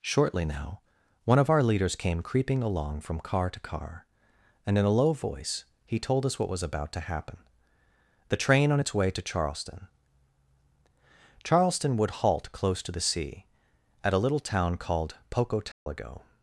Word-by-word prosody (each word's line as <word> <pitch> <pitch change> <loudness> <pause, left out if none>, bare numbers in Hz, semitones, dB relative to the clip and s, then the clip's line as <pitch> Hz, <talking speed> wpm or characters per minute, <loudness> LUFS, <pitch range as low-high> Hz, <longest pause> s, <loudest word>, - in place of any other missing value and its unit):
Shortly 115 - +2
now 75 +6 -7 0.4
one 120 +3 +6
of 140 +1 +5
our 155 -1 +7
leaders 100 -7 +2
came 85 -3 -2
creeping 130 +2 0
along 75 -8 -3
from 80 +1 -6
car 90 +1 -1
to - - -12
car, - - -11 0.6
and 100 - +2
in 100 - +4
a 105 +3 +4
low 155 +5 +5
voice 135 - -5 0.2
he 115 - -2
told 130 +4 0
us 130 -1 -1
what - - -1
was 95 -2 -4
about 75 -3 -5
to - - -5
happen. - - -7 0.9
The - - +1
train 140 +2 +6
on 145 - +4
its 140 -6 0
way 95 -2 +3
to - - -5
Charleston 95 +2 -5 1.5
Charleston 170 -6 +4
would 110 -2 +2
halt - - +1
close 95 -1 -1
to 90 - -8
the 85 - -6
sea - - -1 0.6
at 100 - +2
a 95 - +5
little 140 +8 +2
town 90 -10 -1
called 80 -3 -3
Pocotaligo. 115 -4 -4
100 Hz, 170 wpm, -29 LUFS, 90-135 Hz, 1.5 s, our